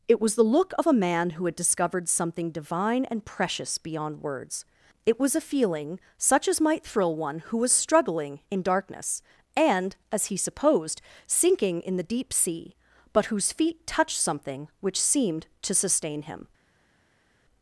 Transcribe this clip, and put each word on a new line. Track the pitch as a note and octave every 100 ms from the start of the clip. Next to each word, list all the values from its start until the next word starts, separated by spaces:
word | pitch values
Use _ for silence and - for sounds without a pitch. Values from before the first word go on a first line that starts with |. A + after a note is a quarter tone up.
| -
It | A3+
was | A3
the | A3
look | A3 C#4+ F#4 -
of | E4
a |
man | B3+ F3+ E3+ F3
who | D#3+
had | F3
discovered | E3 F3 - E3+ F#3 E3+
something | - E3+ E3 E3+
divine | D#3 D3+ E3+ G#3 B3
and | C4 A3+
precious | - - F3+ - C#3+ -
beyond | E3 D#3 D3+ D3+
words. | D3+ C3 - - - _ _ _
It | - A#3
was | C4+
a | D#4+
feeling | - C#4+ G#3+ D#3 D3 F#3 _ _
such | - C#4 G4
as | E4+
might | D#4 D#4+
thrill | - A3 F3
one | D#3 D3+ D#3+ -
who | A3+
was | A#3+
struggling | - - D#4+ A#3+ E3 C#3+ C#3+ _
in | G3
darkness, | F#3 F#3 - - - - _ _ _
and, | - D#4 F#3+ F#3 - _
as | G#3+ -
he | F#3
supposed, | - - D4 B3 D#3+ - - - -
sinking | - F4 F#4 G3 E3+
in | - F#3
the |
deep | E3+ A#3+ -
sea, | - - E3+ E3+ _ _ _ _
but | G#3+
whose | - G#3 -
feet | - D#4+ - -
touched | - D#4+ -
something | - D3 - C3+ D3+ _
which | F#3+ -
seemed | - D4 A3 D#3+ - _
to | -
sustain | F#3+ F#3+ - D#3+ D3+
him. | D3+ - - _ _ _ _ _ _ _ _ _ _ _